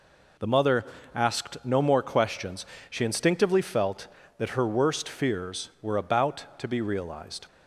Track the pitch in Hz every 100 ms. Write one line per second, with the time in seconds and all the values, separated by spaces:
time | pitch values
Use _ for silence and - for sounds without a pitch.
0 | _ _ _ _ 110 131 139 123 - -
1 | - 113 117 - - - 123 131 143 135
2 | - 127 110 - 95 92 - - - -
3 | 117 - 165 175 196 190 - 117 98 98
4 | - - - - 113 127 117 110 147 151
5 | - - 135 98 92 95 - _ 110 104
6 | 92 117 143 - - - 120 120 104 98
7 | 85 76 - - - _